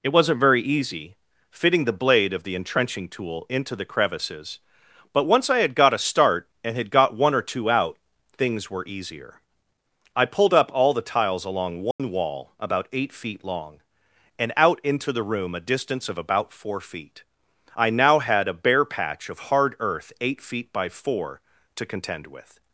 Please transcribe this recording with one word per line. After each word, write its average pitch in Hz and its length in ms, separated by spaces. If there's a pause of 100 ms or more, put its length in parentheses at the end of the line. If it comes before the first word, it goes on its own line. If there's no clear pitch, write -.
It 139 60
wasn't 160 300
very 131 240
easy, 110 520 (360)
fitting 175 340
the 117 80
blade 104 400
of 87 100
the 95 120
entrenching 92 520
tool 85 420
into 131 260
the 95 100
crevices, 82 720 (560)
but 143 140
once 240 200
I 254 120
had 160 160
got 139 180
a 107 60
start 110 480 (160)
and 113 120
had 113 140
got 135 280
one 143 180
or 113 80
two 113 260
out, 95 280 (400)
things 117 340
were 92 140
easier. 85 560 (760)
I 127 100
pulled 196 280
up 151 180
all 135 220
the 120 80
tiles 95 440
along 92 360
one 120 300
wall 78 480
about 92 340
eight 131 200
feet 107 300
long 78 340 (600)
and 117 180
out 160 280
into 143 280
the 117 120
room 98 320
a 87 60
distance 127 480
of 92 80
about 98 360
four 101 260
feet. - 440 (540)
I 113 140
now 139 280
had 107 300
a 92 40
bare 123 320
patch 76 440
of 85 100
hard 139 400
earth 90 420
eight 131 200
feet 120 320
by 92 160
four 85 520 (360)
to 113 100
contend 87 400
with. 67 320 (140)